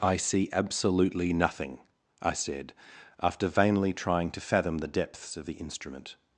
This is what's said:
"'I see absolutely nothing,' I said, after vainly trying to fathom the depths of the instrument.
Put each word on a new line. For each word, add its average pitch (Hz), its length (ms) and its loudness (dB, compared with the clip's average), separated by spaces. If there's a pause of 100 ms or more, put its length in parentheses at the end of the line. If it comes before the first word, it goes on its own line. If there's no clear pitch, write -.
"'I 95 160 4
see 98 340 0
absolutely 92 800 2
nothing,' 78 460 0 (420)
I 85 120 0
said, 71 400 -8 (480)
after 90 260 0
vainly 98 460 4
trying 87 380 0
to - 100 -12
fathom 87 380 0
the 78 80 -4
depths - 500 -6
of 78 100 -10
the 80 80 -8
instrument. 71 640 -12 (220)